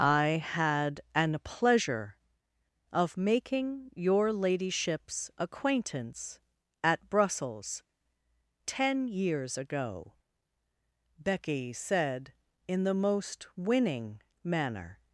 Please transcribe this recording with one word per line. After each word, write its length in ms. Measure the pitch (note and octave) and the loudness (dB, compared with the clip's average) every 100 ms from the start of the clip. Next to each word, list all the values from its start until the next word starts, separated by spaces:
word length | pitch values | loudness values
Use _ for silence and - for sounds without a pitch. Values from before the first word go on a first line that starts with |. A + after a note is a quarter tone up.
"I 380 | C#3+ D3 D3+ D#3+ | 6 6 4 2
had 580 | D3+ E3+ D#3+ D3 D3 D3 - | -2 0 2 2 0 -4 -2
an 240 | D3+ D#3+ D#3 | 2 2 0
pleasure 720 | - - A#3+ A#3 - A#2 G2+ - _ _ _ _ _ _ _ | -6 0 4 4 2 -4 -6 -14 _ _ _ _ _ _ _
of 260 | - F3 - | 0 0 0
making 760 | F#3+ A#3+ - C4 C4 C4+ C4 | 2 2 0 -4 -4 -8 -12
your 380 | - F3 G3 G#3+ | -4 2 4 2
Ladyship's 960 | G#3+ F#3 F#3 F#3 - - D#3 - - - - | 2 0 2 0 -2 -2 -2 -4 -8 -8 -6
acquaintance 1000 | E3+ - C#4 C4+ - C#3 A#2 - - - _ _ _ _ | -6 -2 0 0 -2 -6 -8 -10 -14 -16 _ _ _ _
at 240 | E3 E3 - | 0 0 2
Brussels, 760 | G3+ G3 - C3+ G#2+ - - _ _ _ _ _ _ _ _ | 2 2 0 -6 -8 -10 -12 _ _ _ _ _ _ _ _
ten 420 | - - C4+ C4+ B3+ | -10 0 0 2 -2
years 520 | F#3+ F#3+ D3+ B2+ - | 0 0 0 -2 -6
ago," 560 | C3+ C#3+ B2 F2+ - _ _ _ _ _ _ _ _ _ _ _ | -4 -2 -2 -6 -12 _ _ _ _ _ _ _ _ _ _ _
Becky 560 | F3 F#3+ - C#3+ B2 | -2 -2 -2 -4 -4
said 580 | A#2+ - F#3 D3 B2+ C3+ _ _ _ - | -10 0 2 2 -2 -8 _ _ _ -4
in 180 | F#3 | 0
the 100 | F#3+ | 2
most 540 | F#3+ G3+ G3+ - - - - | 2 2 0 -2 -14 -14 -6
winning 640 | F#3 B3+ A3+ B2+ A2 G#2+ _ _ | 0 2 2 -2 -6 -10 _ _
manner. 580 | F3 E3+ C#3 G#2 F2 F#2+ _ | -2 0 0 -4 -10 -16 _